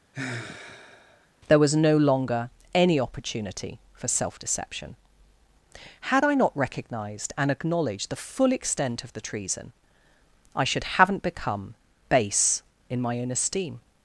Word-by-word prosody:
There 150 -1 +8
was 150 0 +5
no 155 -1 +5
longer 130 -4 +2 0.2
any 180 -4 +5
opportunity 115 -4 -6
for - - -11
self - - 0
deception. - - -4 1.1
Had 270 +3 +4
I 290 0 +4
not 245 - +3
recognised 110 -6 -5
and 140 -1 +1
acknowledged 150 - -2
the - - -7
full 265 -1 +1
extent 130 - -2
of 120 - -16
the 110 - -11
treason, 100 -6 -6 0.8
I - - +1
should - - 0
haven't 190 0 +4
become 110 - -5 0.3
base 100 0 +4 0.3
in 125 0 -4
my 120 0 -2
own 125 +1 -5
esteem. 130 -1 -1
130 Hz, 130 wpm, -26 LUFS, 120-165 Hz, 1.1 s, There